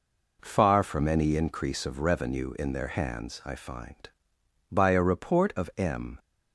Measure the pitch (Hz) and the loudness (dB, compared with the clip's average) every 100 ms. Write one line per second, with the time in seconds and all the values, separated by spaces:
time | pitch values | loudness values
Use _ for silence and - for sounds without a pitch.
0 | _ _ _ _ - - 104 101 95 78 | _ _ _ _ -4 4 6 6 2 0
1 | 76 80 76 76 80 - 69 69 - 65 | 2 2 2 2 -2 -4 -6 -4 -6 -2
2 | 80 87 64 65 64 58 71 65 64 - | 0 0 -2 -4 -6 -4 -4 -4 -4 -4
3 | 69 58 58 - 69 65 - 62 58 - | -4 -6 -10 -12 -12 -12 -10 -12 -14 -18
4 | - _ _ _ _ _ _ - 95 92 | -20 _ _ _ _ _ _ 2 4 6
5 | 90 90 - 175 196 - 85 - 90 62 | 4 2 2 2 2 -2 -6 -2 -2 -2
6 | 60 62 _ _ _ | -8 -12 _ _ _